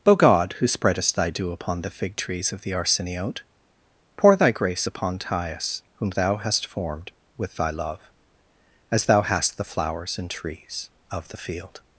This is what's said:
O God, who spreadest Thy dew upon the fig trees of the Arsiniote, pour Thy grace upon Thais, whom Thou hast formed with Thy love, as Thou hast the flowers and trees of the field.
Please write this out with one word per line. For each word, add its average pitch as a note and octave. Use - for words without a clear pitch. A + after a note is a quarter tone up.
O G3+
God, F#2+
who -
spreadest -
Thy E2+
dew F2
upon F2
the F2+
fig G2
trees F#2
of F#2+
the G2
Arsiniote, F2+
pour G3+
Thy F3
grace F#2
upon F#2
Thais, -
whom G#2
Thou F#2+
hast G#2
formed E2
with G#2+
Thy D#2+
love, D#2+
as A2+
Thou G#2
hast -
the G2+
flowers E2
and F2+
trees -
of F2
the -
field. F2